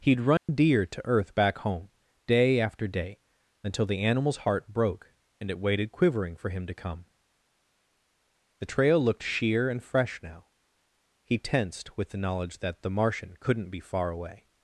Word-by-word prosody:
He'd 135 -3 +5
run 150 +5 +3
deer 140 - +5
to - - -10
earth 110 -4 +1
back 100 -2 +3
home, 95 -3 -4 0.4
day 125 +1 +5
after 110 -1 -1
day 95 0 -6 0.4
until 100 +2 -1
the 100 -1 -2
animal's 130 +6 +2
heart 105 +1 -2
broke 115 -4 -1 0.3
and 100 -3 -6
it 90 - -7
waited 100 +2 0
quivering 110 - +1
for 100 - -6
him 95 -1 -6
to 90 - -8
come. 85 -1 -10 1.5
The - - -7
trail 150 +5 +5
looked 115 -6 +1
sheer 115 +2 +1
and 125 -1 -4
fresh 130 0 -1
now. 80 0 -16 0.8
He 120 - 0
tensed 115 - -3
with - - -4
the - - -8
knowledge 90 -2 -4
that 90 -2 -6
the 95 - -4
Martian 100 -3 -1
couldn't 110 -8 -1
be 95 -2 -9
far 90 0 -3
away. 85 0 -11
105 Hz, 170 wpm, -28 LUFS, 95-120 Hz, 1.5 s, He'd